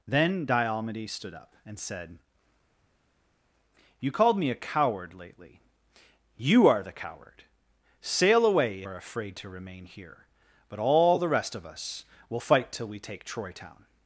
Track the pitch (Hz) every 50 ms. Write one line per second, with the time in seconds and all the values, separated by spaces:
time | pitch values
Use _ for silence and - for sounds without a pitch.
0 | _ - 113 143 160 175 196 185 151 123 123 120 117 113 110 110 110 113 104 113
1 | 110 104 - - - 98 82 73 60 _ _ _ _ 107 101 92 - - 104 90
2 | 87 82 87 - _ _ _ _ _ _ _ _ _ _ _ _ _ _ _ _
3 | _ _ _ _ _ _ _ _ _ _ _ _ _ _ _ _ _ _ _ _
4 | - 135 - - 220 233 220 202 170 131 117 - - - - 156 147 127 107 95
5 | 90 87 87 90 87 85 - - 90 80 - 92 _ _ _ _ _ _ _ -
6 | _ _ _ _ _ _ _ - 117 139 202 247 214 156 117 104 92 92 - -
7 | - 85 80 73 - - _ - _ _ _ _ _ _ _ _ _ _ _ _
8 | - - - - 180 190 226 233 233 220 196 165 131 113 98 95 95 95 95 90
9 | - - - 117 104 101 92 - - 101 92 92 92 92 92 92 92 80 - 107
10 | 92 82 - _ _ _ _ _ _ _ _ _ _ _ 104 101 107 127 147 160
11 | 170 175 175 170 175 165 147 113 - - - 104 82 78 78 - - - - -
12 | - _ - - - _ 117 117 - - 151 131 120 - - - 120 104 104 101
13 | - - 104 90 - - - 117 101 90 87 - 95 85 76 - - _ _ _
14 | _